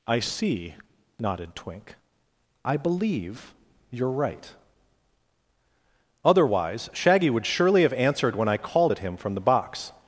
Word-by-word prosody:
"I 115 Hz, 0 st, +1 dB
see," 110 Hz, -, -4 dB, 0.4 s
nodded 90 Hz, -6 st, -6 dB
Twink. -, -, -15 dB, 0.7 s
"I 135 Hz, +3 st, 0 dB
believe 170 Hz, -, -4 dB, 0.4 s
you're 130 Hz, +1 st, -3 dB
right. 140 Hz, +1 st, -5 dB, 1.7 s
Otherwise -, -, +3 dB
Shaggy 175 Hz, -2 st, +4 dB
would 115 Hz, -4 st, -1 dB
surely 185 Hz, +1 st, +4 dB
have 150 Hz, -4 st, +3 dB
answered 130 Hz, -3 st, +1 dB
when 110 Hz, +1 st, -1 dB
I 105 Hz, 0 st, +2 dB
called 165 Hz, +8 st, +1 dB
at -, -, -1 dB
him 90 Hz, -2 st, -8 dB
from 100 Hz, +1 st, -6 dB
the 95 Hz, -, -5 dB
box." -, -, 0 dB
125 Hz, 130 wpm, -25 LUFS, 100-170 Hz, 1.7 s, Shaggy